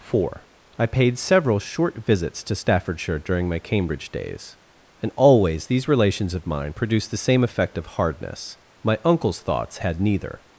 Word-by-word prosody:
Four - - -3 0.3
I 115 - +3
paid 125 +1 +2
several 130 - +4
short 145 - -3
visits 105 -6 0
to - - -3
Staffordshire 75 - -1
during 90 +4 -2
my 85 -1 -2
Cambridge 85 -10 -3
days, - - -10 0.4
and - - -4
always 105 - +6
these 130 +2 0
relations 105 - +2
of 90 - -7
mine 75 -2 -4
produced 110 -1 -1
the 110 - -3
same 130 +4 +3
effect 115 -4 -1
of - - -6
hardness. - - -5 0.3
My 110 -1 +1
uncle's 165 - +2
thoughts - - -4
had 85 -1 -3
neither 100 -2 -2
110 Hz, 165 wpm, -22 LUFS, 90-125 Hz, 0.4 s, always